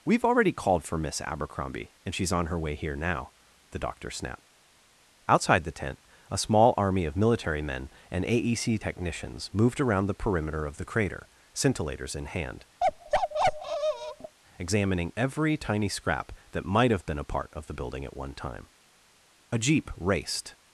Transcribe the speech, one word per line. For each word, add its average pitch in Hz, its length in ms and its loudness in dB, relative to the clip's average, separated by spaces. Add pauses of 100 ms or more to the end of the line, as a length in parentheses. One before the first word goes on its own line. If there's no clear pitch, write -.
"We've 226 220 4
already 233 260 6
called 87 320 2
for - 140 -4
Miss 78 240 -2
Abercrombie 69 720 -6 (120)
and 95 100 -4
she's 90 160 0
on 87 160 2
her 82 120 -2
way 78 140 -2
here 76 220 -4
now," 76 380 -4 (360)
the 127 100 -8
doctor - 300 -8
snapped. - 320 -8 (880)
Outside 117 340 6
the 78 80 -6
tent, - 280 -8 (320)
a 101 80 -2
small 110 360 8
army 95 300 4
of 73 100 -2
military 98 460 2
men 65 280 -6 (200)
and - 160 -2
A - 80 0
E 117 220 2
C 110 240 0
technicians 82 760 -6
moved 120 280 4
around 101 260 2
the 98 160 -4
perimeter 78 440 0
of 73 100 -8
the - 80 -8
crater, - 420 -2 (260)
scintillators 69 600 -2
in 73 120 -6
hand, 65 380 -6 (1900)
examining 92 580 0
every 151 400 0
tiny 104 320 0
scrap - 440 -4 (180)
that 78 160 -6
might 117 240 4
have 98 160 0
been 73 120 -4
a 71 60 -6
part - 300 -4
of 76 120 -8
the 80 60 -10
building 67 320 -8
at 55 120 -12
one 67 180 -10
time. 55 340 -10 (840)
A 120 60 -2
jeep 123 400 2
raced - 580 -2 (180)